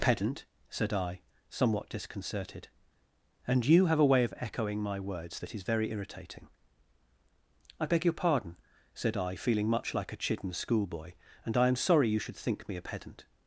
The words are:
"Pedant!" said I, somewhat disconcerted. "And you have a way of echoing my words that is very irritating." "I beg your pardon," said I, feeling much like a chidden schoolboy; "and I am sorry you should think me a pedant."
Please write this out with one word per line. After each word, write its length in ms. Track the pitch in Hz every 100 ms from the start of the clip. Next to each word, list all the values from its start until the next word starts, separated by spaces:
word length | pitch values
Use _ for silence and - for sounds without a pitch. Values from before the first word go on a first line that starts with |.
"Pedant!" 440 | - 117 107 143 - _ _
said 260 | - 104
I, 280 | 104 90 92 _ _ _
somewhat 420 | - 120 104 -
disconcerted. 800 | 107 - 101 - 104 95 95 - _ _ _ _ _ _ _
"And 180 | - 127 117
you 180 | 170
have 140 | 180 156
a 60 |
way 180 | 143 131
of 100 | 120 -
echoing 440 | 117 - 107 104
my 180 | 104 98
words 400 | 98 90 85 -
that 140 | 90
is 80 | 104
very 300 | 92 113 110
irritating." 600 | 104 98 - 85 - - _ _ _ _ _ _ _ _ _ _ _ - _
"I 80 | 156
beg 160 | 170
your 100 | 175
pardon," 440 | 165 175 139 92 85 _ _ _
said 240 | - 117 104
I, 160 | 90
feeling 340 | 95 - 107 107
much 280 | 113 - 110
like 160 | 92
a 60 | -
chidden 360 | - 117 92
schoolboy; 600 | 85 - 117 98 82 80 - - -
"and 140 | - 117
I 80 | 127
am 80 | 127
sorry 340 | - 160 117
you 100 | 107
should 160 | - -
think 320 | - 104 -
me 80 | 90
a 60 |
pedant." 440 | - 98 - - - _